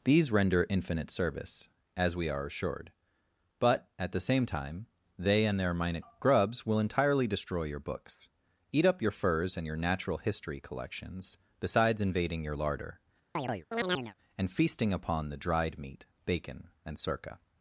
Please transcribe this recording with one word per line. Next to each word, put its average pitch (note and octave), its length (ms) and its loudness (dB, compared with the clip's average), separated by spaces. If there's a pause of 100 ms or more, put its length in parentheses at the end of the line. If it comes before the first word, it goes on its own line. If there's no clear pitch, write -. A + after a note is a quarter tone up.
These D3 280 6
render F#2+ 360 6
infinite E2 440 -2
service, - 580 -4 (260)
as F2+ 200 2
we F2 120 0
are C#2+ 200 -2
assured, D#2 440 -6 (680)
but, B2 280 2 (120)
at F#3 140 -2
the F#2 60 0
same C3 280 2
time, D2+ 400 -6 (320)
they G2+ 260 4
and G2+ 140 2
their F2+ 160 2
minute E2+ 280 -2 (160)
grubs A#2+ 460 4
will G#2+ 140 2
entirely C3+ 480 2
destroy F2+ 380 -2
your D2 140 -6
books, - 500 -8 (420)
eat - 120 2
up F#3 200 2
your G#2+ 80 4
furs F2 460 0
and E2 100 -6
your D#2 100 -2
natural F2 400 0
history D#2 420 -6
collections, - 760 -10 (220)
besides A2+ 420 4
invading E2+ 420 0
your D2+ 120 -4
larder, D2 480 -4 (1400)
and F#2+ 120 0
feasting C#3 400 0
upon D#2+ 380 -2
the D2 80 -6
dried E2 400 0
meat, C#2 300 -14 (180)
bacon, C2+ 460 -4 (120)
and D#2 160 -8
circa. - 400 -6 (220)